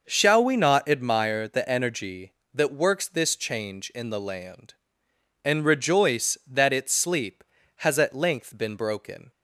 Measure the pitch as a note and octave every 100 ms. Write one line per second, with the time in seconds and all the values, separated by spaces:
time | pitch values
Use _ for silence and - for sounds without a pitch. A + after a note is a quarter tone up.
0 | - - G#3 A3 B3 B3+ D3+ C#3 D3 C#3+
1 | B2 A2+ A2 A2 A2 C3 B2 B2+ B2 A#2
2 | G2 F#2 F#2 _ _ C3 D3 C#3+ F3+ G3
3 | - E3 D#3+ - - A#2+ G#2 G2 - A#2+
4 | A#2 G#2 G2 F#2 F2+ F2+ - _ _ _
5 | _ _ _ _ C#3+ D3+ D3+ D3 C3 F#3
6 | F#3 A#2 - - _ B2+ C#3 C3 - -
7 | F3 F3 G#2 _ _ _ _ _ D#3+ C#3+
8 | D3 C3 F3 C3 - A2 A2 G#2 G#2+ G#2+
9 | - F2+ E2 _